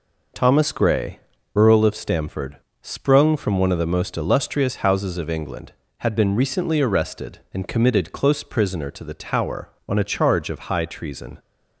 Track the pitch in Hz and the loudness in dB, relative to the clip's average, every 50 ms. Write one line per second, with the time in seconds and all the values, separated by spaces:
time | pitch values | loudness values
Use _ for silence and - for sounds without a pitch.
0 | _ _ _ _ _ _ _ - 127 123 135 147 151 - - - 104 87 76 65 | _ _ _ _ _ _ _ 0 2 4 4 4 2 0 0 0 2 2 2 0
1 | 58 - 85 - _ _ _ _ _ _ _ 104 107 110 113 107 110 107 - - | -2 -6 -10 -14 _ _ _ _ _ _ _ 4 6 6 6 6 4 2 0 -2
2 | - - 92 80 76 76 - 78 69 67 73 _ _ _ _ _ _ - - - | -4 -2 -2 -2 -2 -4 -6 -8 -8 -8 -10 _ _ _ _ _ _ -16 -16 -6
3 | _ - 135 139 151 156 156 147 - - 101 92 95 92 90 85 82 82 87 90 | _ 4 6 6 6 4 0 0 0 0 2 4 4 2 2 2 0 0 0 0
4 | 90 - - 82 76 87 113 139 - - - 147 135 127 - - - 98 98 98 | 0 -2 -4 -4 0 2 2 0 0 -2 -2 -2 -2 -2 -2 0 2 2 2 2
5 | 101 95 85 87 78 76 82 80 76 71 62 60 - - _ _ _ _ _ _ | 0 -4 -4 -4 -4 -2 -4 -4 -4 -6 -10 -12 -14 -16 _ _ _ _ _ _
6 | - 117 107 107 104 98 98 110 135 - - 190 - - 160 151 139 117 98 82 | -4 -2 0 2 2 2 2 0 0 0 -2 -4 -2 0 0 0 2 2 2 0
7 | 80 - - - 69 58 - - _ _ - 95 95 - - 113 117 127 117 101 | 0 -2 -8 -12 -12 -12 -12 -16 _ _ -6 -6 -6 -2 0 2 2 4 4 2
8 | 82 - - - - 139 147 - - _ - 120 104 92 92 82 71 71 - - | 0 -2 -4 0 2 2 2 0 -4 _ -2 0 0 0 -2 -4 -6 -6 -8 -10
9 | 80 76 76 _ - - - 123 104 76 60 50 - _ _ _ _ - 101 104 | -12 -12 -10 _ -8 -4 -2 -2 -2 -2 -6 -8 -10 _ _ _ _ -2 0 0
10 | 98 - - - 160 139 107 87 80 - 80 - - - 98 87 82 80 - - | 0 -2 -2 0 2 2 2 0 0 -4 -10 -10 -6 -4 -2 -2 -2 -4 -6 -10
11 | 87 76 69 - 67 58 76 - _ _ _ _ _ _ _ _ | -10 -10 -8 -10 -12 -12 -14 -16 _ _ _ _ _ _ _ _